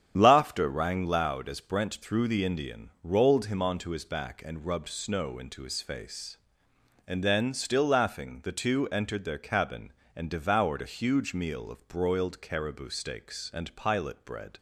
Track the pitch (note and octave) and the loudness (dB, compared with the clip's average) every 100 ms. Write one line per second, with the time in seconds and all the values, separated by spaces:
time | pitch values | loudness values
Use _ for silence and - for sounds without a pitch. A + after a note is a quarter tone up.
0 | _ F#2 A2 D3 - - D2+ C#2 E2+ F#2 | _ 8 10 10 6 0 0 2 0 0
1 | F2 E2+ D#2 C2+ C2 C#2 - F#2+ G#2 - | 2 2 0 -2 -8 -10 -4 -2 -2 -6
2 | - A2 A#2+ A2 F#2 E2+ C2+ A1+ A1 _ | -2 0 2 2 2 0 -4 -10 -18 _
3 | E2+ G2 B2+ C#3 G#2+ G2 F#2 F2+ F2 D#2+ | 0 6 6 6 2 0 0 -2 -4 -6
4 | - D#2+ C2 - D#2 D#2+ D#2+ E2+ D2+ - | -4 -6 -6 -10 -10 -8 -4 -4 -4 -10
5 | - G2 D2 B1 B1+ - C2 - - B1+ | -4 -2 -2 -6 -12 -12 -8 -8 -8 -10
6 | G#1+ - - - _ _ _ _ _ _ | -10 -12 -14 -16 _ _ _ _ _ _
7 | - F#2 G2+ G2+ B2 C3 - B2+ D3 C3 | -6 0 2 4 2 -2 0 2 4 4
8 | A2 - C2+ B1 F#2+ F2+ B2 C3 C#3 G2+ | 2 -2 -12 -8 -8 -2 0 0 0 -2
9 | G#2 G#2 F2 D2 - G#2 D2+ A#1+ G#1 _ | -2 -4 -6 -8 -2 0 0 -4 -14 _
10 | _ - E2 E2 D2 G#2 F#2 C#2+ - - | _ -8 -6 -4 2 2 2 0 -8 -4
11 | A#2+ C#3 - F2+ E2+ C2 A1 A#1+ _ F2 | 0 0 0 -4 -4 -4 -8 -14 _ -2
12 | F2+ F#2 F#2 - - D#2+ D2+ C2 C2 - | 2 2 0 -4 -6 -4 -4 -8 -10 -8
13 | - A#1 - - - - F2 - G#2+ G#2 | -8 -10 -12 -12 -8 -8 -10 -4 -2 0
14 | D2 - - A1+ G1+ - | -2 -10 -12 -12 -12 -16